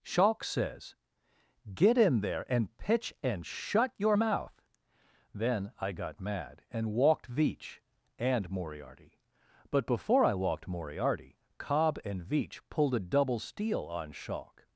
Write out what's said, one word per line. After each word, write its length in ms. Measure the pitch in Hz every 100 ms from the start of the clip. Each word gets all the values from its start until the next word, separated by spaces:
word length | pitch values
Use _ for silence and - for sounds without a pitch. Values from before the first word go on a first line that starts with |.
Schalk 400 | - - 202 -
says 520 | - - 92 - - _ _ _ _ _ _ _ 107
Get 240 | 95 202 240
in 240 | 202 120
there 300 | 95 82 -
and 240 | 120 107 _
pitch 360 | - 226 - -
and 240 | 131 95
shut 460 | 85 - - 202 247 _
your 200 | 214
mouth. 480 | 208 226 151 - _ _ _ _ _ _ _ _
Then 380 | 101 117 110 101 -
I 120 | 98
got 280 | 90 85 78
mad 420 | 95 98 67 71 _
and 220 | 113 110
walked 360 | 107 143 156 -
Veach 520 | 123 151 - - - _ _ _ _
and 300 | 123 123 87
Moriarty 680 | 95 82 76 67 67 - _ _ _ _ _ _
but 160 | 139
before 380 | - 120 - 262
I 100 | 190
walked 340 | 98 92 80 -
Moriarty 680 | 87 76 78 127 92 67 _ _ _
Cobb 400 | - 143 160 147
and 180 | 104 95
Veach 380 | 87 147 - - _
pulled 260 | - 147
a 40 | 123
double 400 | 90 139 131 117
steal 440 | - - 220 151
on 260 | 78 85 76
Schalk. 540 | 73 - 85 67 _ _